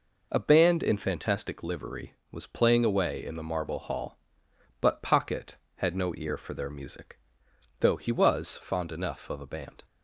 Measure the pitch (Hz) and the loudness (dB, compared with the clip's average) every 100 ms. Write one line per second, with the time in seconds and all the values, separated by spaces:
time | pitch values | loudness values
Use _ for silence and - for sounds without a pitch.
0 | _ _ _ 127 - 151 170 170 - 107 | _ _ _ -2 6 8 8 4 2 0
1 | - 90 - 101 - 78 85 85 58 64 | 0 -2 0 0 -2 -6 -4 -4 -6 -8
2 | 64 _ _ 82 - - 117 120 117 98 | -10 _ _ -12 -12 2 4 4 2 2
3 | 85 71 71 80 80 80 76 73 - 65 | 0 -2 -6 -6 -4 -4 -2 -4 -4 -6
4 | 58 _ _ _ _ _ _ _ 123 - | -6 _ _ _ _ _ _ _ 2 2
5 | - 147 - 73 - - _ _ 92 90 | 2 2 2 -6 -6 -20 _ _ -2 0
6 | 92 80 78 73 - 73 71 71 67 - | -2 -2 -4 -4 -6 -6 -6 -6 -10 -12
7 | - - _ _ _ _ _ _ 110 85 | -18 -20 _ _ _ _ _ _ 2 2
8 | - 120 180 78 80 - - 92 85 82 | -2 4 4 4 -4 -6 -4 -4 -2 -4
9 | 90 73 - 71 71 78 71 - - _ | -6 -6 -8 -8 -6 -10 -10 -16 -20 _